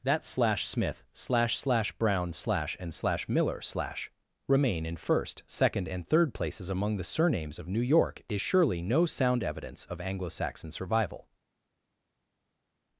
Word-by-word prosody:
That - - +1
slash - - +4
Smith - - +1
slash, 120 -2 +2
slash 120 -5 +2
Brown 95 -6 -1
slash - - +1
and 90 -2 -7
slash - - 0
Miller - - 0
slash - - -2 0.4
remain 135 - +2
in 80 +1 -5
first, 80 - -2
second 95 -4 +2
and 90 0 -7
third 160 -3 +3
places 95 -2 -2
among 100 +3 -2
the 90 - -5
surnames 90 - +1
of - - -11
New 105 +6 -2
York 145 +7 +2
is 105 -3 -2
surely 140 - +2
no 125 - +2
sound 125 -7 +2
evidence 75 -5 -4
of 90 - -9
Anglo 95 0 -5
Saxon 80 0 -3
survival. 100 +4 -3
100 Hz, 150 wpm, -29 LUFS, 90-125 Hz, 0.4 s, slash